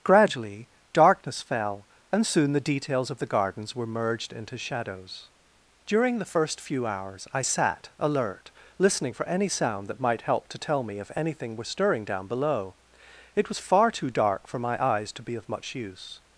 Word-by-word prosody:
Gradually, 120 Hz, -, +5 dB, 0.3 s
darkness -, -, +6 dB
fell, 105 Hz, -1 st, -3 dB, 0.2 s
and 205 Hz, +4 st, +3 dB
soon 150 Hz, -8 st, +4 dB
the 145 Hz, -, +3 dB
details 135 Hz, -2 st, -1 dB
of -, -, -8 dB
the -, -, -3 dB
gardens 105 Hz, +3 st, -1 dB
were 120 Hz, -1 st, -4 dB
merged 115 Hz, 0 st, -3 dB
into 115 Hz, +2 st, -10 dB
shadows. 95 Hz, -5 st, -7 dB, 0.6 s
During 240 Hz, +3 st, +3 dB
the 190 Hz, -, -4 dB
first 160 Hz, -3 st, 0 dB
few 130 Hz, -5 st, -3 dB
hours, 95 Hz, -2 st, -7 dB
I -, -, 0 dB
sat, -, -, +1 dB
alert, 135 Hz, -10 st, -1 dB, 0.3 s
listening 180 Hz, -, +3 dB
for -, -, -5 dB
any 190 Hz, +3 st, +1 dB
sound 100 Hz, -, -1 dB
that -, -, -7 dB
might 120 Hz, -3 st, +1 dB
help -, -, 0 dB
to -, -, -10 dB
tell 145 Hz, -4 st, 0 dB
me 100 Hz, -3 st, -8 dB
if 100 Hz, -, -10 dB
anything 145 Hz, -8 st, -4 dB
were 115 Hz, -, -8 dB
stirring 195 Hz, -, +1 dB
down 95 Hz, -1 st, -5 dB
below. 120 Hz, -6 st, -1 dB, 0.6 s
It 210 Hz, +2 st, +2 dB
was 215 Hz, -, -4 dB
far 215 Hz, +5 st, +5 dB
too 150 Hz, -9 st, -4 dB
dark 105 Hz, -5 st, +1 dB
for 135 Hz, -, -6 dB
my 120 Hz, -1 st, -2 dB
eyes 105 Hz, -5 st, +1 dB
to -, -, -12 dB
be 120 Hz, +1 st, -6 dB
of 115 Hz, -, -10 dB
much 105 Hz, +4 st, -6 dB
use. 100 Hz, -8 st, -10 dB
120 Hz, 185 wpm, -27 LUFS, 105-155 Hz, 0.6 s, darkness